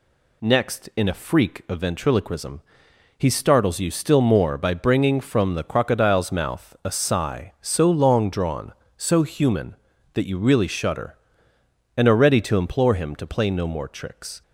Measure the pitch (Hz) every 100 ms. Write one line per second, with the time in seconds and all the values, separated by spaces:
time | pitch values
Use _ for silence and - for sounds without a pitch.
0 | _ _ _ _ 110 127 107 - - -
1 | 98 85 - 165 104 - - 87 87 85
2 | 147 117 - 85 67 69 _ _ _ _
3 | _ _ 135 - - 139 101 85 87 -
4 | - 143 120 110 80 71 90 87 123 131
5 | 139 135 - 117 95 85 - 120 117 113
6 | 110 95 90 92 71 62 - - 92 -
7 | - 98 76 60 - _ - - 170 165
8 | 135 120 104 98 87 69 52 - _ _
9 | - 170 156 - 143 90 64 - _ _
10 | _ - 98 92 113 135 87 - 98 76
11 | 50 - _ _ _ _ _ _ _ -
12 | 120 110 143 131 - 104 87 - 127 92
13 | 78 73 82 - 104 92 85 80 69 -
14 | - - - - _